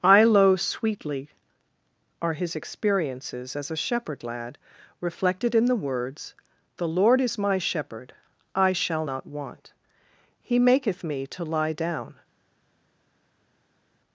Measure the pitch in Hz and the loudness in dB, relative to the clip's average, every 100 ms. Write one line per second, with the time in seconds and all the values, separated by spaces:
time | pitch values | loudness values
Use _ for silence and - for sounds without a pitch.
0 | 185 202 226 208 196 185 - - 220 202 | 8 8 8 6 6 2 -2 -4 -4 -4
1 | 147 139 143 _ _ _ _ _ _ _ | -6 -8 -10 _ _ _ _ _ _ _
2 | _ _ 170 156 170 160 - - 208 196 | _ _ -4 -2 -4 -4 -10 -4 0 0
3 | 147 127 - 123 127 147 139 160 - 240 | -2 -6 -8 -10 -8 -8 -6 -6 -2 -4
4 | 233 139 120 120 120 127 _ - - _ | -4 -8 -8 -8 -10 -12 _ -20 -20 _
5 | 175 - 185 185 240 226 247 240 143 127 | -8 0 -2 0 0 2 2 0 -2 -2
6 | 127 147 - _ _ _ _ - 165 170 | -4 -8 -16 _ _ _ _ -6 -2 2
7 | 208 254 254 - 202 190 - 165 - 113 | 4 4 2 -2 -2 0 -2 -4 -6 -12
8 | 127 - _ _ _ - 190 185 - 160 | -14 -20 _ _ _ 0 2 2 -2 -2
9 | 156 135 - 147 139 - - _ _ _ | -2 -6 -8 -10 -10 -12 -20 _ _ _
10 | _ _ _ _ _ 247 247 269 220 175 | _ _ _ _ _ 2 4 4 2 -4
11 | 165 139 135 - 160 156 156 156 170 151 | -4 -4 -6 -6 -2 0 -2 -2 -2 -4
12 | 135 143 _ _ _ _ _ _ _ _ | -8 -14 _ _ _ _ _ _ _ _
13 | _ _ _ _ _ _ _ _ _ _ | _ _ _ _ _ _ _ _ _ _
14 | _ | _